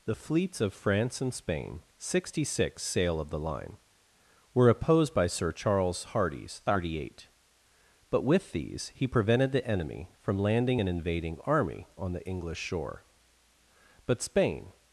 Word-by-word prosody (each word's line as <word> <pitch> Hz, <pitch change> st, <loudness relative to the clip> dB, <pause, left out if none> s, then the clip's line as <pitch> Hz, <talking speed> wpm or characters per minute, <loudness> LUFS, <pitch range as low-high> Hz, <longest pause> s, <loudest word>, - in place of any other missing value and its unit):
The 110 Hz, -, -1 dB
fleets 170 Hz, -, -1 dB
of 105 Hz, -3 st, +1 dB
France 105 Hz, +5 st, 0 dB
and 130 Hz, -1 st, -1 dB
Spain, -, -, -6 dB
sixty 180 Hz, -3 st, -1 dB
six 140 Hz, -, -1 dB
sail 85 Hz, -3 st, +1 dB
of 75 Hz, -1 st, -6 dB
the 80 Hz, -, -5 dB
line, 75 Hz, -2 st, -6 dB, 0.7 s
were 125 Hz, -1 st, +7 dB
opposed 155 Hz, +6 st, +5 dB
by 90 Hz, -, +4 dB
Sir 85 Hz, -1 st, -1 dB
Charles 90 Hz, -1 st, +1 dB
Hardy's -, -, -2 dB
thirty 85 Hz, -5 st, 0 dB
eight, 75 Hz, -, -10 dB, 0.8 s
but -, -, +2 dB
with -, -, +3 dB
these -, -, -6 dB
he 135 Hz, -, 0 dB
prevented 120 Hz, +2 st, +4 dB
the 135 Hz, -3 st, +1 dB
enemy 95 Hz, -, -4 dB
from 100 Hz, -2 st, -2 dB
landing 120 Hz, +4 st, +3 dB
an 100 Hz, -, +2 dB
invading 85 Hz, -2 st, -3 dB
army -, -, +1 dB
on 95 Hz, -2 st, -5 dB
the 90 Hz, -, -8 dB
English 85 Hz, -3 st, -6 dB
shore. -, -, -5 dB, 1.0 s
But -, -, +1 dB
Spain -, -, +1 dB
100 Hz, 155 wpm, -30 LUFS, 85-125 Hz, 1.0 s, were